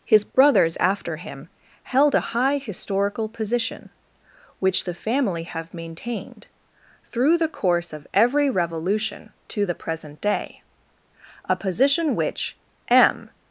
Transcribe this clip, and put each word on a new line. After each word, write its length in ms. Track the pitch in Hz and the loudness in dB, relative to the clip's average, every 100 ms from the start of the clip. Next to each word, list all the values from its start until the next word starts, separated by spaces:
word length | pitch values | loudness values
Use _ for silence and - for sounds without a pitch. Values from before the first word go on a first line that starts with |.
His 180 | - 214 | 4 4
brothers 540 | - - 285 220 165 165 | 4 4 6 6 2 2
after 400 | 180 202 - - | 0 0 -6 -8
him 320 | 170 139 170 _ _ _ | -8 -12 -14 _ _ _
held 300 | - 254 294 | -2 2 4
a 60 | 226 | 2
high 380 | - 233 262 285 | 0 -2 0 -2
historical 720 | 247 - - 196 202 202 220 | -4 -8 -4 0 0 -2 -8
position, 640 | 220 208 233 - - - _ _ _ _ _ - _ | -6 -2 -2 -2 -8 -16 _ _ _ _ _ -20 _
which 240 | 185 185 | 0 0
the 100 | - | -4
family 500 | 170 - 262 233 170 | -4 -2 0 0 -2
have 300 | 165 165 165 | -6 -8 -6
maintained, 720 | 170 165 165 240 226 - - - _ _ _ _ _ | -10 -10 -8 -6 -6 -8 -14 -20 _ _ _ _ _
through 340 | _ 233 277 330 | _ 0 2 2
the 100 | 320 | 0
course 460 | - 185 170 170 | 0 0 0 -2
of 140 | 151 - | -10 -2
every 360 | 190 240 285 285 | 2 4 4 2
revolution, 840 | 202 170 165 170 214 - - - _ - | 0 -2 -2 0 0 -2 -8 -16 _ -8
to 160 | - | -2
the 100 | 190 | -2
present 460 | 160 - 165 151 151 | -2 -6 -6 -8 -4
day; 400 | 208 190 - - _ _ _ _ _ _ - - | -2 -2 -4 -14 _ _ _ _ _ _ -20 -16
a 100 | - | -2
position 600 | 185 185 175 277 302 320 | -2 0 2 2 4 0
which 440 | 185 156 - - - _ _ - | 0 -2 -2 -8 -10 _ _ 2
M. 440 | 254 214 - - _ _ | 4 4 0 -16 _ _